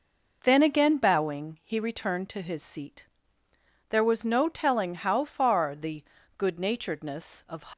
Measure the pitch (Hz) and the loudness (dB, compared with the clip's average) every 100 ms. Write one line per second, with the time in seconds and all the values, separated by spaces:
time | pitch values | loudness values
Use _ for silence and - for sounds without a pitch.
0 | _ _ _ _ 254 269 302 294 294 302 | _ _ _ _ 4 6 6 4 4 4
1 | 208 165 156 143 151 160 _ 220 226 226 | 4 4 0 -6 -10 -14 _ -4 -4 -4
2 | 202 180 190 208 170 156 - - 139 - | -4 -4 -4 -8 -8 -8 -8 -12 -14 -16
3 | _ _ _ _ _ _ _ _ _ 220 | _ _ _ _ _ _ _ _ _ 2
4 | 226 226 226 233 320 - 294 240 185 175 | 2 2 0 2 0 0 0 2 -2 -4
5 | 202 214 294 - 254 196 151 151 160 151 | 0 0 -2 0 2 2 0 -4 -8 -8
6 | _ _ _ - 190 170 185 233 - 151 | _ _ _ -4 -4 -2 -4 -4 -4 -6
7 | 151 143 - - - 160 - | -6 -10 -12 -20 -14 -14 -12